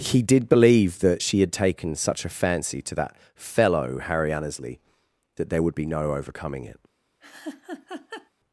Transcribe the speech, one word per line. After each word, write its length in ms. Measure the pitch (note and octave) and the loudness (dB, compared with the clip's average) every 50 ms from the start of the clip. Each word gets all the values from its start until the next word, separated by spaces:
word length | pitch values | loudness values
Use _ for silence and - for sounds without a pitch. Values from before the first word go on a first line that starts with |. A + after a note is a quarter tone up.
He 220 | - - - B2+ A#2 | -2 2 2 2 4
did 260 | - C3 C3+ A#2+ - | 4 4 4 4 4
believe 480 | - A#2+ A#2 A#2 A#2+ A2+ G#2 F2 E2+ - | 6 8 8 8 8 6 4 2 0 2
that 240 | - F#2 F2+ - | 2 2 2 2
she 200 | - - - G2 | -2 0 2 2
had 100 | G2 E2+ | 2 2
taken 420 | - - G2+ F#2+ E2+ - - E2 D2+ | 0 -2 0 -2 -2 -2 -6 -8 -6
such 260 | - - - - - - | -4 -4 -4 -4 -4 -8
a 60 | E2+ | -10
fancy 520 | - - - G#2+ F#2+ D#2+ D2 - - C2+ - | -4 -2 0 0 0 -2 -4 -6 -10 -10 -10
to 120 | - - | -8 -6
that 220 | - D2+ - _ _ _ _ _ | -6 -6 -6 _ _ _ _ _
"fellow 640 | _ - - - - A2+ G2 F2 D#2 C2 B1+ C2 C2+ | _ -18 -4 2 2 4 4 4 0 -2 -4 -6 -8
Harry 320 | - D#2+ E2+ D#2+ D#2+ D2+ | -6 -4 -2 -2 -2 -2
Annesley" 480 | D#2 D2+ D2+ D2 C#2 - C2 A#1+ B1 - _ _ _ _ _ _ _ _ _ _ _ | -2 -4 -6 -8 -10 -10 -12 -14 -14 -14 _ _ _ _ _ _ _ _ _ _ _
that 140 | - - F2 | -8 -6 -2
there 120 | F2 E2 | 0 0
would 140 | E2 E2 D2+ | 0 0 -2
be 100 | - D2+ | -4 -6
no 280 | D#2 D#2+ D#2 D2+ D2+ D2 | -4 -4 -4 -4 -4 -4
overcoming 500 | C#2+ C2+ B1+ - - - D2+ C#2 C2+ B1 | -6 -8 -10 -14 -12 -10 -10 -10 -10 -12
it. 160 | G#1+ A1 _ _ _ _ _ _ _ _ _ _ - - - - D#4+ - _ _ - E4 - _ _ F#4 - - _ A#4 F4 _ _ _ _ _ _ | -14 -18 _ _ _ _ _ _ _ _ _ _ -20 -20 -16 -16 -16 -18 _ _ -18 -18 -18 _ _ -16 -16 -16 _ -20 -20 _ _ _ _ _ _